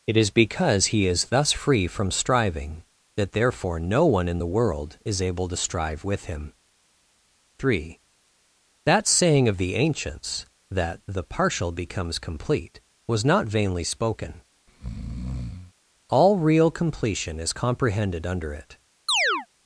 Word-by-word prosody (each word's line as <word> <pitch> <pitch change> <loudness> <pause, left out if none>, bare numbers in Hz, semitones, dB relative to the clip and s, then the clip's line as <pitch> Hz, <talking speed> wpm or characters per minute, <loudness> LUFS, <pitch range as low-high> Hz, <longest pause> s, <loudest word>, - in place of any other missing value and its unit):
It 115 -1 +1
is 110 -3 +5
because 115 - +4
he 105 -4 +1
is 90 -1 +2
thus 145 - +3
free 125 -11 +2
from 95 +3 -4
striving 85 - 0 0.3
that 100 -3 -2
therefore 105 -7 -1
no 105 - +2
one 95 - +3
in 85 0 -3
the 85 0 -4
world 85 -7 -2
is 100 -4 -2
able 90 0 -3
to 90 - -6
strive 80 +1 -3
with 100 0 -4
him. 75 -3 -10 1.0
Three. 80 +3 -2 0.8
That - - +4
saying 145 -8 +6
of 100 -4 0
the 90 -1 -2
ancients 155 -1 -2 0.2
that 90 -2 -3
'the 95 -3 -7
partial 85 - -1
becomes 85 -1 -6
complete' 80 -2 -5 0.3
was 115 -2 0
not 145 -4 +4
vainly 100 -6 -1
spoken: 110 +7 -4 1.7
all 190 +6 +6
real 160 -1 +5
completion 115 - -3
is 80 - -1
comprehended 110 -8 -2
under 90 -4 -5
it. 75 0 -17
95 Hz, 135 wpm, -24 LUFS, 85-115 Hz, 1.7 s, saying